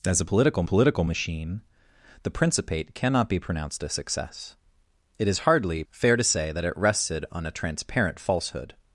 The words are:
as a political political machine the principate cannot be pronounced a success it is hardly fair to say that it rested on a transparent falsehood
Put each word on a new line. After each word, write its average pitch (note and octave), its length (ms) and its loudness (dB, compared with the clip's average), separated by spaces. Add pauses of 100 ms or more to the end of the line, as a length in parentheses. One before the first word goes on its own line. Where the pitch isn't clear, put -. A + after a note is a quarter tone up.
as F2+ 140 2
a E2+ 60 0
political G2 400 2
political F#2+ 420 4
machine E2 580 -4 (640)
the F#2+ 60 -2
principate D#3+ 640 -2
cannot B2+ 340 2
be F2+ 120 0
pronounced D2+ 440 -4
a D2+ 60 -6
success - 680 -8 (640)
it G#2+ 100 0
is F#2+ 120 2
hardly F#2+ 500 2
fair A#2+ 280 4
to A#2+ 80 0
say D#2 260 0
that E2 140 -4
it F2 120 -2
rested G#2+ 540 0
on E2 160 -6
a D#2+ 60 -6
transparent E2 680 -4
falsehood - 560 -4 (200)